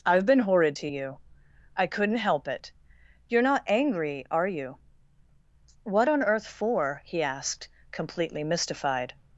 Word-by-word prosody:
"I've 180 +2 +5
been 270 +3 +7
horrid 175 - +4
to 150 - -7
you; 140 -2 -7 0.5
I 190 -1 +2
couldn't 205 +5 0
help 220 - 0
it. - - -6 0.6
You're 235 0 +5
not 270 +1 +3
angry, 165 - 0
are 165 +2 +2
you?" 145 -8 -6 1.1
"What 220 +6 +3
on 300 -2 +3
earth 215 +1 +1
for?" 145 -11 -2
he 170 -2 -3
asked, 135 +1 -3 0.2
completely 165 -2 -5
mystified. 145 -5 -2
175 Hz, 140 wpm, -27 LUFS, 145-220 Hz, 1.1 s, been